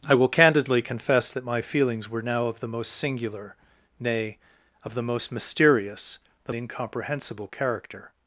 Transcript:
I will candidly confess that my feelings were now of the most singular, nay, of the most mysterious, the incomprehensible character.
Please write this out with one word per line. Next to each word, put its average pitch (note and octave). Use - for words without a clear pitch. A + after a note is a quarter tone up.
I C#3+
will B2+
candidly C#3
confess B2
that B2+
my A#2+
feelings A2+
were A2+
now A#2+
of A2+
the A#2+
most A2+
singular, G#2+
nay, A2+
of A2+
the A#2+
most A#2+
mysterious, A2+
the A#2+
incomprehensible A#2
character. -